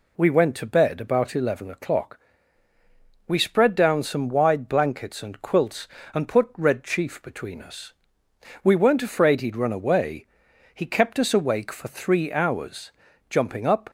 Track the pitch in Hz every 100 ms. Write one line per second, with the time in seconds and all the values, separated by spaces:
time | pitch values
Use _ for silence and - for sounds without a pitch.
0 | _ - 170 147 170 127 113 165 139 87
1 | 110 127 123 143 120 95 92 92 - 160
2 | - - _ _ _ _ _ _ _ _
3 | _ _ - 170 - - 233 190 165 151
4 | 135 147 131 135 156 156 123 143 147 127
5 | 107 - 107 101 - 185 117 - - -
6 | - 156 151 240 240 - 156 139 - -
7 | 170 - - - 110 85 - - - _
8 | _ _ _ _ - - 196 190 226 285
9 | 240 - 160 139 127 110 120 101 107 175
10 | 80 80 _ _ _ _ _ - 170 -
11 | 233 - 240 214 143 107 107 - - -
12 | - 180 156 147 170 104 73 - - _
13 | _ _ _ 151 117 110 127 214 -